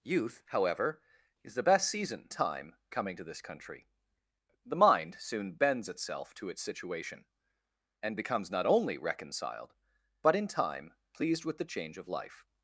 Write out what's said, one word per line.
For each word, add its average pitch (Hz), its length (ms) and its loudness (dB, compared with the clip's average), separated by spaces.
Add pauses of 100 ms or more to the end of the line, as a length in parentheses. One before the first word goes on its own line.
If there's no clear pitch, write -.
Youth, 127 440 0
however, 101 560 2 (400)
is - 120 -18
the 123 80 0
best 190 280 6
season 151 400 -4
time 76 460 -2 (120)
coming 98 280 -4
to 92 80 -12
this 80 180 -10
country; - 440 -14 (760)
the 120 120 -6
mind 98 420 6
soon 101 340 -6
bends 123 360 2
itself - 480 -8
to 98 120 -8
its 85 140 -8
situation, 87 640 -8 (760)
and 107 140 -2
becomes 104 340 -2
not 95 160 2
only 156 300 4
reconciled, 67 800 -6 (480)
but 160 140 6
in 208 120 -2
time 78 460 -4 (200)
pleased 160 300 0
with 156 140 -6
the 175 60 -4
change 87 340 -8
of 92 100 -12
life. 69 380 -8 (180)